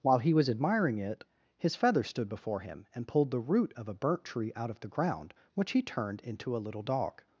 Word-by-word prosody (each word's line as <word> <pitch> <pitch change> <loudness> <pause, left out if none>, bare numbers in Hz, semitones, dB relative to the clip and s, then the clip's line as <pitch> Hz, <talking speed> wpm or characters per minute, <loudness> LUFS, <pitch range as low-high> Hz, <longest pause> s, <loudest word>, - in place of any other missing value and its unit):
While 130 -2 +7
he 165 +7 +4
was 155 -4 +6
admiring 160 - +3
it, 105 +1 -5 0.3
his 170 0 +1
feather 240 +5 +5
stood 120 -4 -3
before 105 -1 -5
him, 100 -1 -13
and 120 -1 -6
pulled 145 +3 +4
the 125 - 0
root 185 - +3
of 115 -2 -11
a 105 - -6
burnt 140 - 0
tree 115 -2 -4
out 115 0 -4
of 105 - -12
the - - -10
ground, - - -2 0.2
which 200 0 0
he 260 - +5
turned 105 - -4
into 120 +2 -5
a - - -1
little 105 0 -7
dog. 130 +5 -2
120 Hz, 235 wpm, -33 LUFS, 110-160 Hz, 0.3 s, While